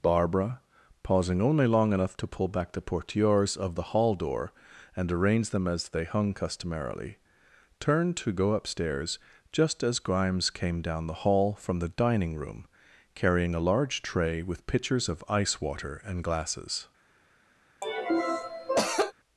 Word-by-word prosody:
Barbara, 95 +8 +2 0.4
pausing 90 -1 +2
only 140 +2 +5
long 110 -2 +5
enough 95 0 0
to - - -5
pull 95 - -2
back 90 -1 -4
the - - -5
portieres 105 -2 +2
of 95 -2 -4
the 85 0 -5
hall 110 0 +4
door 85 - -4 0.4
and 90 -1 -2
arrange 105 +5 +3
them 95 -3 0
as 85 -1 -2
they 80 - -2
hung 105 +3 0
customarily, 80 -5 -6 0.6
turned 165 +4 +2
to 115 - -1
go 100 +2 +2
upstairs 70 -8 -2 0.3
just 160 0 +2
as 120 +1 +2
Grimes 95 -1 +1
came 85 -2 -3
down 80 -1 -4
the 80 - -8
hall 100 0 +4
from 95 -3 -4
the 85 -1 -3
dining 105 -6 +1
room 75 - -10 0.5
carrying 90 -1 +2
a 85 - -1
large 95 - +2
tray 80 -2 -1
with 85 -1 -7
pitchers 125 -3 +1
of - - -5
ice 105 -2 +2
water - - -6
and 90 -2 -6
glasses. 80 -2 -3
95 Hz, 145 wpm, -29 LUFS, 85-110 Hz, 0.6 s, only